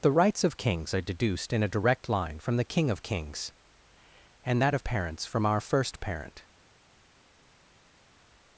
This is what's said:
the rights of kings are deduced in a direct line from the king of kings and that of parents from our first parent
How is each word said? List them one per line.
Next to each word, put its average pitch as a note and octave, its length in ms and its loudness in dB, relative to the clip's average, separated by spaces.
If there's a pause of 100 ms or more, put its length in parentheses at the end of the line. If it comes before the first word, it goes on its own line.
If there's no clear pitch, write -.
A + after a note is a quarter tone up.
the C#3+ 100 4
rights F3 320 4
of E3+ 140 0
kings E2+ 380 -2
are F#2 60 2
deduced F#2 520 -2
in A2+ 80 2
a G#2+ 60 4
direct A2 420 0
line F2+ 300 -2
from A#2+ 180 -2
the A#2+ 80 2
king D#3 260 0
of F#2+ 120 -2
kings D2+ 500 -6 (920)
and B2 160 2
that C#3 120 4
of C3 120 -2
parents F2 420 -2
from A2 180 -2
our G#2+ 160 2
first - 400 0
parent - 440 -8 (2250)